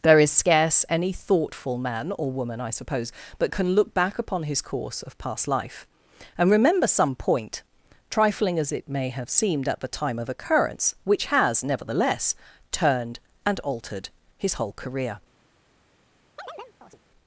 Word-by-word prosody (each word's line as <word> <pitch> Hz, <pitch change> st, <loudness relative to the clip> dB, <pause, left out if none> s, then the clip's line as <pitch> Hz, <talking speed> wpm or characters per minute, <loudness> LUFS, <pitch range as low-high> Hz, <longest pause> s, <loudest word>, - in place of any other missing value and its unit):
There 155 Hz, -1 st, +9 dB
is 150 Hz, -1 st, +6 dB
scarce 160 Hz, -2 st, +6 dB
any 170 Hz, +3 st, -1 dB
thoughtful 155 Hz, -9 st, -2 dB
man 125 Hz, -, -5 dB
or 140 Hz, -4 st, -4 dB
woman, 125 Hz, -2 st, -6 dB
I 120 Hz, -, -6 dB
suppose, 115 Hz, +1 st, -5 dB, 0.3 s
but -, -, -1 dB
can 185 Hz, -2 st, -1 dB
look 210 Hz, 0 st, +2 dB
back 185 Hz, +2 st, 0 dB
upon 195 Hz, -7 st, -4 dB
his 145 Hz, -3 st, -1 dB
course -, -, -7 dB
of -, -, -17 dB
past -, -, -4 dB
life, -, -, -4 dB, 0.5 s
and 175 Hz, +2 st, +4 dB
remember 270 Hz, -, +4 dB
some 135 Hz, -3 st, +4 dB
point, 115 Hz, -3 st, -3 dB, 0.5 s
trifling 210 Hz, -4 st, +1 dB
as 150 Hz, -3 st, -1 dB
it -, -, -7 dB
may 135 Hz, -2 st, -4 dB
have 125 Hz, -1 st, -9 dB
seemed 165 Hz, -, +6 dB
at -, -, -3 dB
the 130 Hz, -, -7 dB
time 145 Hz, -6 st, -4 dB
of 120 Hz, +2 st, -7 dB
occurrence, 305 Hz, -, 0 dB
which 410 Hz, -, +1 dB
has -, -, +3 dB
nevertheless -, -, -1 dB, 0.4 s
turned 125 Hz, -7 st, 0 dB, 0.2 s
and 205 Hz, -2 st, -1 dB
altered 115 Hz, -8 st, -7 dB, 0.3 s
his 195 Hz, -2 st, -1 dB
whole 105 Hz, -3 st, -5 dB
career. 125 Hz, -4 st, -7 dB
150 Hz, 155 wpm, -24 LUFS, 125-185 Hz, 0.5 s, There